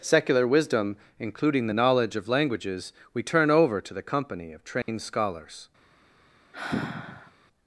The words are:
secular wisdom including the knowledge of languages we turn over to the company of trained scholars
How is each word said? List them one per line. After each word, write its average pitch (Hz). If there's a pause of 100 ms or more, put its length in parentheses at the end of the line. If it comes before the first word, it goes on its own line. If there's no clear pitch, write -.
secular 143
wisdom 120 (220)
including 120
the 107
knowledge 120
of 104
languages 107 (200)
we 120
turn 156
over 151
to -
the 95
company 90
of 78
trained 113
scholars 92 (2000)